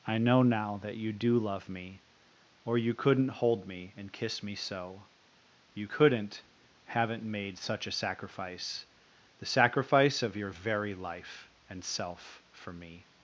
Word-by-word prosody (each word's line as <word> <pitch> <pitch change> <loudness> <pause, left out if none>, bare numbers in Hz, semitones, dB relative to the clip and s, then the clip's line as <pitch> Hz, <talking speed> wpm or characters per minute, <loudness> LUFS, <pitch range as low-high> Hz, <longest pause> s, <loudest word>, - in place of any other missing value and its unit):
I 110 0 +1
know 120 +3 +6
now 105 -4 +2
that 105 +1 -7
you 110 -1 -4
do 120 +3 +3
love 100 -5 -3
me, 95 0 -11 0.6
or 115 +1 +1
you 120 0 +1
couldn't 130 +1 +4
hold 115 -7 0
me 90 0 -12
and 100 -1 -13
kiss 115 +2 -4
me 100 0 -8
so. 95 0 -7 0.7
You 105 0 -8
couldn't 120 -5 +3 0.4
haven't 115 -1 -1
made 100 -3 -6
such - - -4
a - - -7
sacrifice 90 -2 -5 0.5
the - - -13
sacrifice 140 +2 +5
of 110 -4 -2
your 100 -1 -5
very 105 +2 -3
life 90 -1 -11 0.2
and 90 -1 -12
self 85 -2 -6
for 95 - -15
me. 85 0 -17
105 Hz, 155 wpm, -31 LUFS, 95-115 Hz, 0.7 s, know